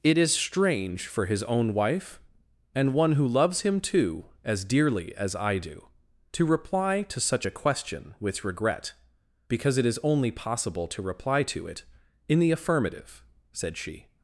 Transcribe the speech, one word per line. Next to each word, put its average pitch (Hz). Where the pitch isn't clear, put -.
It 156
is 165
strange 104
for 101
his 104
own 117
wife, 113
and 135
one 160
who 139
loves 180
him 196
too, 92
as 98
dearly 117
as 98
I 98
do, 78
to 160
reply 190
to -
such -
a 95
question 80
with 101
regret, 95
because 127
it 127
is 117
only 143
possible 92
to -
reply 135
to 82
it -
in 156
the 165
affirmative," 147
said 80
she. -